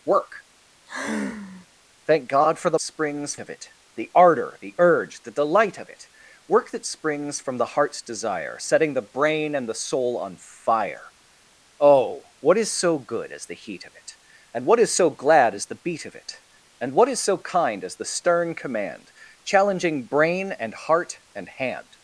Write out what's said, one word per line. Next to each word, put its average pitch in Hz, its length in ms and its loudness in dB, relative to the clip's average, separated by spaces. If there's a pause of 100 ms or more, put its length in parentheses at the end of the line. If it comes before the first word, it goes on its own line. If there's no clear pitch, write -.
Work! - 420 -2 (1600)
Thank 151 220 2
God 151 320 2
for 175 100 0
the 156 100 0
springs 147 600 -6
of 104 120 -14
it, - 180 -16 (260)
The 113 220 -10
ardor, 151 440 6
the 101 200 -14
urge, 160 420 2
the 117 80 -14
delight 160 480 0
of 110 100 -16
it - 200 -20 (400)
Work 220 220 0
that - 140 -10
springs 147 560 -6
from 127 160 -8
the 117 100 0
heart's - 360 -2
desire, 95 560 -6
Setting 156 360 2
the 131 80 -2
brain 151 520 -2
and 127 140 -4
the 110 60 -6
soul 123 440 -2
on 87 200 -8
fire - 760 -4 (640)
Oh, 135 460 4 (160)
what 175 180 4
is 214 100 0
so 170 300 0
good 104 320 -8
as 73 160 -16
the 87 80 -12
heat 92 300 -14
of - 100 -20
it, - 220 -20 (360)
And 123 140 -6
what 226 140 4
is 202 100 4
so 135 180 2
glad 127 460 4
as 101 120 -10
the 113 100 -12
beat 170 280 -8
of 90 120 -16
it, - 260 -18 (380)
And 127 140 -4
what 226 140 6
is 247 120 -4
so 190 180 0
kind 127 460 -2
as 92 100 -10
the 107 100 -10
stern 170 520 -2
command, 101 560 -8 (320)
Challenging 180 640 2
brain 175 440 0
and 113 240 -8
heart - 460 -2 (160)
and 95 120 -10
hand? 110 560 -8